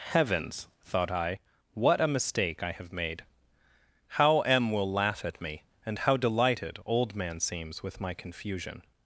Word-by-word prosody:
"Heavens!" -, -, +1 dB
thought 90 Hz, -1 st, -1 dB
I, 90 Hz, +1 st, -1 dB, 0.4 s
"what -, -, +4 dB
a 160 Hz, -, +5 dB
mistake 120 Hz, -, 0 dB
I 90 Hz, -, -2 dB
have 85 Hz, 0 st, -13 dB
made! 80 Hz, -3 st, -4 dB, 0.8 s
How 150 Hz, +1 st, +6 dB
M 130 Hz, -3 st, +4 dB
will 100 Hz, -2 st, 0 dB
laugh 100 Hz, 0 st, +1 dB
at -, -, -6 dB
me, 75 Hz, -2 st, -7 dB, 0.2 s
and 110 Hz, -2 st, -4 dB
how 135 Hz, 0 st, +4 dB
delighted 120 Hz, 0 st, +2 dB
old 115 Hz, -2 st, +1 dB
man 85 Hz, -5 st, -5 dB
seems 85 Hz, -1 st, -3 dB
with 95 Hz, -, -9 dB
my 90 Hz, -2 st, -4 dB
confusion!" 90 Hz, +1 st, -8 dB
95 Hz, 160 wpm, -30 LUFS, 85-120 Hz, 0.8 s, How